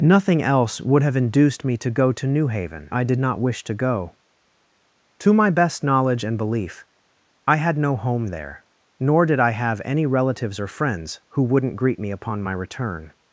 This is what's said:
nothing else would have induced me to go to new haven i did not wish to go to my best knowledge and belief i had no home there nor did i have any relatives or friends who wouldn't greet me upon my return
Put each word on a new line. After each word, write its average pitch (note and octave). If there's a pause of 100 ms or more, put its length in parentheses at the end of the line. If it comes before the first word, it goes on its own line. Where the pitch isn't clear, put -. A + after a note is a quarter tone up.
nothing F3+
else B2+
would C#3
have C#3+
induced C3
me B2
to B2
go C3
to C3
new D3
haven D#2+
i B2
did B2
not C3
wish A#2+
to A2+
go G#2+ (1040)
to G3+
my G#3+
best E3+
knowledge C3
and A2
belief G#2+ (600)
i D3+
had D#3
no C#3+
home A#2
there D2+ (340)
nor D3+
did D3+
i A#2+
have A2+
any D3
relatives B2+
or G#2
friends F#2+ (120)
who C#3
wouldn't B2+
greet B2
me G#2
upon G#2
my G2
return F#2 (220)